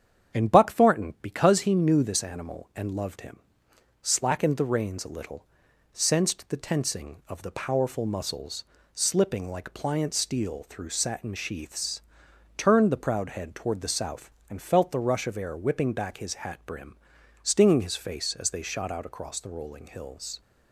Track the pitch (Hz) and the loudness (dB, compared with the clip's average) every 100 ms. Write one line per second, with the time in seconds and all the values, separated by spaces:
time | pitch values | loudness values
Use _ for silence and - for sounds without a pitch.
0 | _ _ _ 113 110 190 - - 233 160 | _ _ _ 0 8 8 8 6 6 6
1 | 82 - 95 - 175 202 202 190 160 156 | -4 -8 -10 4 6 6 4 4 6 4
2 | 113 95 92 87 85 - - - 101 98 | 4 -2 -4 -8 -10 -12 -12 -6 -4 -2
3 | 101 - - - _ _ _ _ _ _ | -4 -6 -16 -18 _ _ _ _ _ _
4 | - - 127 143 160 139 131 120 104 92 | -2 0 2 2 2 2 2 2 0 -6
5 | - 80 - 73 _ _ _ _ _ - | -10 -12 -10 -14 _ _ _ _ _ -4
6 | - 156 185 - - 143 - 156 131 90 | 2 2 2 -2 -8 -8 -2 -2 -2 -6
7 | 73 - - - 92 - - 131 127 - | -12 -16 -12 -10 -8 -8 -2 0 0 -2
8 | 110 98 - 67 71 - - _ _ - | -2 -2 -4 -8 -10 -14 -14 _ _ -2
9 | - 180 196 104 92 90 - - 143 151 | 0 2 2 0 -6 -8 -12 -6 -2 -2
10 | 151 - - 127 101 71 - - 82 - | -2 -2 -2 -2 -2 -6 -12 -12 -8 -4
11 | - 113 113 98 - 90 76 - - - | -4 -4 -8 -8 -6 -8 -8 -8 -6 -8
12 | _ - - - _ - - 226 214 135 | _ -20 -20 -20 _ 0 4 6 6 2
13 | - 110 92 - 85 - 120 104 - - | 0 -2 -2 -6 -10 -6 -4 -2 -4 -4
14 | 87 - - _ _ 98 - 180 180 135 | -4 -8 -14 _ _ -12 4 4 4 0
15 | 117 127 - 104 92 78 95 - 135 107 | 0 0 -2 -6 -6 -4 -4 0 -2 -2
16 | 98 - 95 - 104 - - 78 69 - | -6 -8 -10 -8 -10 -12 -12 -12 -12 -20
17 | _ _ - _ - - 208 147 90 - | _ _ -20 _ 0 6 8 6 2 -6
18 | - 80 - - 87 87 80 - 90 85 | -8 -6 -6 -4 -6 -4 -6 -6 -4 -6
19 | - - 80 - 101 85 76 73 82 95 | -10 -12 -10 -10 -10 -10 -10 -12 -16 -14
20 | 71 67 - - _ _ _ | -14 -12 -14 -14 _ _ _